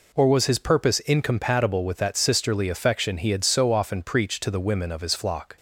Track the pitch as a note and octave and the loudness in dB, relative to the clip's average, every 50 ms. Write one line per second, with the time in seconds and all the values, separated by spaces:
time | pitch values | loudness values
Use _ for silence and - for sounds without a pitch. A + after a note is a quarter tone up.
0 | _ _ _ - C#3 C3 C#3 C3 - - B2 - _ - D#3+ D3 - C3 A2 - | _ _ _ 2 4 4 4 4 2 2 0 -2 _ 2 2 4 4 2 0 0
1 | - - D3 D3+ - - B2 G#2 - - B2 B2 A#2 G#2+ F#2+ F#2 F2+ F#2 F2+ - | 0 2 0 2 2 0 -2 -2 0 0 0 2 2 0 0 -2 -2 -2 -2 -2
2 | G2+ G2 - - - - A#2+ - - A#2+ G#2+ G2+ G2+ F2+ F2 - - B2+ A2 - | -2 -2 0 0 0 2 0 0 0 0 0 0 0 -2 -4 0 0 0 0 2
3 | - A2 F#2 E2 E2+ A2 G2+ F#2+ - - - C3+ C3 A#2+ A2+ G#2+ G2 - G#2 F#2 | -2 -4 -4 -2 -2 -2 0 0 0 0 2 2 2 2 2 0 0 -2 -4 -6
4 | F2 - - C3 G#2+ G2 - - - - G2 F#2 F#2 G#2 G#2+ F#2 F2 E2+ E2+ D#2+ | -6 -2 0 0 0 0 -4 -6 -4 -4 -4 -2 -2 -2 -2 -2 -2 -4 -6 -6
5 | F2 E2 - - - G2 E2+ D2+ - _ - _ | -4 -6 -6 -4 -2 -4 -4 -4 -8 _ -20 _